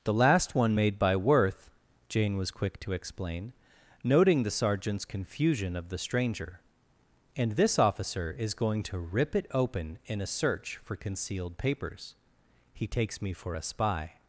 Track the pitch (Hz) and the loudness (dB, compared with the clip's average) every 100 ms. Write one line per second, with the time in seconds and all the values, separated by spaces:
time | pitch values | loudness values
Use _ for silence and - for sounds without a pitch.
0 | - 107 127 175 - 139 113 107 107 101 | 0 4 6 6 2 2 4 4 2 4
1 | 98 95 104 143 95 - - _ _ _ | 4 4 4 4 4 0 -18 _ _ _
2 | _ 113 104 98 92 - 98 - - 90 | _ 0 0 0 -4 -2 -4 -4 -6 -6
3 | - - 90 82 107 - _ _ _ _ | -6 -8 -6 -6 -8 -16 _ _ _ _
4 | 120 147 190 156 107 - 110 101 107 101 | 4 6 6 4 2 0 0 0 -2 -4
5 | - 95 95 - 156 131 92 87 87 90 | -6 -8 -8 0 0 0 -2 -4 -6 -8
6 | - 123 123 107 82 87 _ _ _ _ | -2 -2 0 -4 -8 -12 _ _ _ _
7 | _ _ _ - 117 110 220 - 107 - | _ _ _ -2 -2 2 2 4 2 2
8 | 98 95 82 131 110 - 110 107 98 92 | -6 -4 -6 -4 -6 0 0 0 -4 -6
9 | 85 98 147 202 190 131 127 95 78 80 | -2 -2 0 -2 -2 -2 0 -2 -6 -10
10 | - 107 95 - 147 90 - - - 104 | -6 -4 -4 -2 0 -2 -6 -14 -10 -8
11 | 104 95 - 95 87 85 131 139 80 - | -6 -6 -6 -6 -6 -4 -2 -2 -6 -10
12 | - _ _ _ _ _ _ - 110 - | -18 _ _ _ _ _ _ -8 -4 0
13 | 110 - 101 87 92 82 - - 107 87 | -2 -2 -6 -6 -6 -6 -8 -2 0 0
14 | 78 - | -6 -12